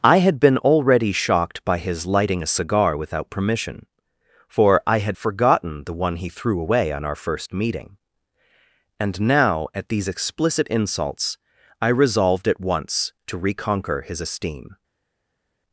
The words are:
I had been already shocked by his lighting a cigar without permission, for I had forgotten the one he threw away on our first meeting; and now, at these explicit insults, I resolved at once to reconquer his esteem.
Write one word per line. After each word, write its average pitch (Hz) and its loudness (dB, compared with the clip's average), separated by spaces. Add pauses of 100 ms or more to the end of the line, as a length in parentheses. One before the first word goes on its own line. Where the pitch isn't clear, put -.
I 143 8
had 180 2
been 135 6
already 127 4
shocked - -2
by 90 0
his 85 -6
lighting 98 0
a 78 -6
cigar 87 0
without 78 -6
permission, 101 -4 (600)
for 101 4
I 113 2
had 101 -4
forgotten 98 0
the 87 -8
one 87 -2
he 87 -8
threw 98 -2
away 85 0
on 73 -6
our 73 -4
first - -8
meeting; 98 -6 (1040)
and 98 -2
now, 107 2
at 98 -8
these 101 -2
explicit - -2
insults, 98 -4 (440)
I 113 0
resolved 107 2
at 101 0
once - -4 (160)
to 92 -8
reconquer 95 -4
his 85 -10
esteem. 80 -8 (960)